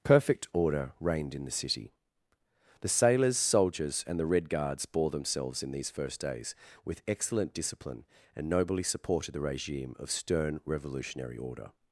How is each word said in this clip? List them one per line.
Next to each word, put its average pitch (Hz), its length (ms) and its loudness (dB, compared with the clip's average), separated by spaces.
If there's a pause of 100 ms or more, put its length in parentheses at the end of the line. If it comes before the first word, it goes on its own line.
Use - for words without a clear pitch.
Perfect - 480 6
order 73 480 2
reigned 78 360 -2
in 69 100 -6
the 65 60 -8
city. 57 400 -6 (880)
The - 80 -4
sailors, 127 500 6
soldiers 87 720 2
and 85 120 -2
the 80 60 2
Red 85 240 2
Guards 71 380 -2
bore 78 240 2
themselves 69 500 -4
in 67 100 -6
these 69 200 -6
first 67 280 -6
days 62 360 -6 (280)
with - 240 -6
excellent 104 460 -2
discipline - 540 -6 (280)
and 78 140 -4
nobly 90 340 2
supported - 520 -2
the 76 80 -4
regime 67 580 -4
of 73 100 -10
stern 76 540 -2
revolutionary 67 720 -6
order. 60 360 -10 (200)